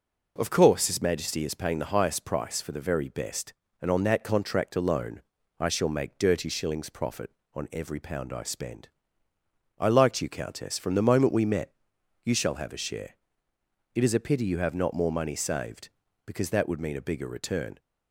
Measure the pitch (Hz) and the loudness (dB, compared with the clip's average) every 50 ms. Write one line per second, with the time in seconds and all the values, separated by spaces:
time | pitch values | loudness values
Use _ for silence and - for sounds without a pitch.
0 | _ _ _ _ _ _ _ - 113 - - - 180 135 92 - - - 92 - | _ _ _ _ _ _ _ -6 -4 0 6 8 10 10 8 6 0 -2 -2 0
1 | 90 87 85 76 80 - - 80 78 71 - - 92 85 85 78 73 - 98 101 | 0 0 0 0 -4 -4 -4 -2 -4 -4 -4 -2 -2 -2 0 0 -2 0 2 2
2 | 95 85 - - _ - - 71 58 - - - - - 71 73 71 90 87 80 | 2 2 0 -4 _ -2 -2 -2 -2 -4 -8 -8 -8 -6 -10 -6 -2 0 0 0
3 | 69 65 _ 76 64 52 - - - - _ _ _ _ _ _ - 87 90 92 | -2 -4 _ -8 -8 -6 -6 -8 -10 -10 _ _ _ _ _ _ 0 0 2 2
4 | 98 107 110 - - - 110 104 98 - - 98 - _ - 92 90 90 82 65 | 4 2 2 2 2 0 0 0 0 0 -2 -2 -2 _ -2 0 0 2 0 0
5 | 60 57 55 - _ _ _ _ _ _ _ _ 82 85 - - 92 78 76 73 | -2 -6 -10 -14 _ _ _ _ _ _ _ _ -2 -2 0 0 -2 -2 -2 -4
6 | 71 69 _ _ - 92 87 82 - 78 - - - 82 78 78 76 - _ - | -6 -8 _ _ 4 4 4 2 0 -6 -6 -4 -4 -4 -4 -4 -8 -10 _ -6
7 | 73 62 - - 57 - _ _ _ _ _ 76 73 - - 82 78 71 76 73 | -6 -6 -6 -10 -14 -14 _ _ _ _ _ -10 -10 -8 -8 -8 -8 -6 -8 -10
8 | - - 80 69 65 62 64 58 57 - - _ 69 60 57 - - _ _ _ | -8 -8 -8 -8 -8 -8 -8 -8 -8 -8 -8 _ -10 -10 -10 -14 -20 _ _ _
9 | _ _ _ _ _ _ _ _ _ _ _ _ _ _ _ _ - 107 117 131 | _ _ _ _ _ _ _ _ _ _ _ _ _ _ _ _ 2 6 8 8
10 | 131 123 - - - - - - 73 - - - - - - - - 92 92 101 | 6 6 4 -2 -6 -6 -6 -8 -8 -8 -8 -12 -10 -8 -8 -6 -4 0 2 4
11 | 107 120 123 131 135 120 - 113 110 107 107 92 - - _ _ _ _ _ _ | 6 6 6 6 6 4 4 2 2 2 0 -2 -2 -6 _ _ _ _ _ _
12 | _ _ _ _ _ 117 120 - - 87 71 71 71 58 - - - - 60 52 | _ _ _ _ _ -2 0 0 0 -2 -2 -2 -8 -8 -8 -8 -8 -8 -8 -8
13 | 50 - _ _ _ _ _ _ _ _ _ _ _ _ _ _ _ _ _ 117 | -10 -12 _ _ _ _ _ _ _ _ _ _ _ _ _ _ _ _ _ 2
14 | 123 117 107 113 - - 151 127 117 95 87 85 90 82 76 90 92 - - 85 | 2 4 2 2 0 0 0 0 0 0 0 0 0 0 0 0 -2 0 2 2
15 | 85 82 82 82 80 78 71 - - - 82 69 60 57 55 - - - _ _ | 0 2 2 0 -2 -4 -4 -4 -4 -2 -2 -4 -4 -8 -12 -16 -20 -20 _ _
16 | _ _ _ _ _ - 92 - 98 - - 104 - - 85 76 82 78 73 69 | _ _ _ _ _ -12 -6 -6 -4 0 0 0 2 0 -2 -4 -4 -4 -4 -4
17 | 65 - 85 64 67 62 62 58 - - 98 85 64 53 50 _ _ _ _ _ | -4 -4 -4 -4 -4 -8 -8 -10 -6 -4 -4 -4 -4 -6 -12 _ _ _ _ _
18 | _ _ | _ _